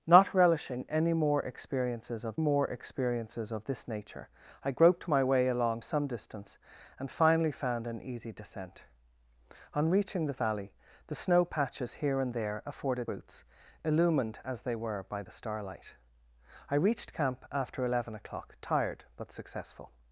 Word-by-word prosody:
Not 180 Hz, +4 st, +10 dB
relishing 165 Hz, -9 st, +4 dB
any 160 Hz, +2 st, +2 dB
more 150 Hz, -3 st, +3 dB
experiences 125 Hz, -3 st, -3 dB
of 110 Hz, +6 st, -5 dB
more 145 Hz, -3 st, +3 dB
experiences 120 Hz, -3 st, -3 dB
of 110 Hz, -1 st, -6 dB
this 135 Hz, -3 st, -1 dB
nature, 105 Hz, -3 st, -8 dB, 0.3 s
I 135 Hz, -, 0 dB
groped 170 Hz, +6 st, +6 dB
my 140 Hz, -4 st, +4 dB
way 130 Hz, -1 st, +4 dB
along 120 Hz, -2 st, +1 dB
some 145 Hz, +3 st, 0 dB
distance 110 Hz, -4 st, -4 dB, 0.4 s
and 135 Hz, 0 st, -6 dB
finally 160 Hz, -1 st, +5 dB
found 120 Hz, -4 st, -3 dB
an 115 Hz, -1 st, -6 dB
easy 120 Hz, -3 st, -6 dB
descent. 100 Hz, -4 st, -7 dB, 0.9 s
On 150 Hz, +2 st, +2 dB
reaching 190 Hz, -3 st, +2 dB
the 140 Hz, -, -2 dB
valley, 105 Hz, -5 st, -2 dB, 0.4 s
the -, -, -3 dB
snow 175 Hz, -1 st, +5 dB
patches 140 Hz, -6 st, 0 dB
here 135 Hz, -2 st, 0 dB
and 125 Hz, -2 st, -1 dB
there 105 Hz, -3 st, -3 dB
afforded 130 Hz, -4 st, -3 dB
routes, -, -, -6 dB, 0.4 s
illumined, 155 Hz, -8 st, +2 dB
as 130 Hz, -2 st, -3 dB
they 120 Hz, -2 st, -2 dB
were, 110 Hz, -4 st, -4 dB
by 100 Hz, -1 st, -5 dB
the 95 Hz, -, -15 dB
starlight. 105 Hz, -4 st, -5 dB, 0.7 s
I 140 Hz, -, +2 dB
reached 205 Hz, +10 st, +2 dB
camp 130 Hz, -4 st, -1 dB
after 135 Hz, -2 st, -2 dB
eleven 120 Hz, -2 st, -1 dB
o'clock 110 Hz, -, -10 dB
tired -, -, -1 dB
but -, -, -10 dB
successful. -, -, -6 dB
130 Hz, 155 wpm, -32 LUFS, 115-150 Hz, 0.9 s, Not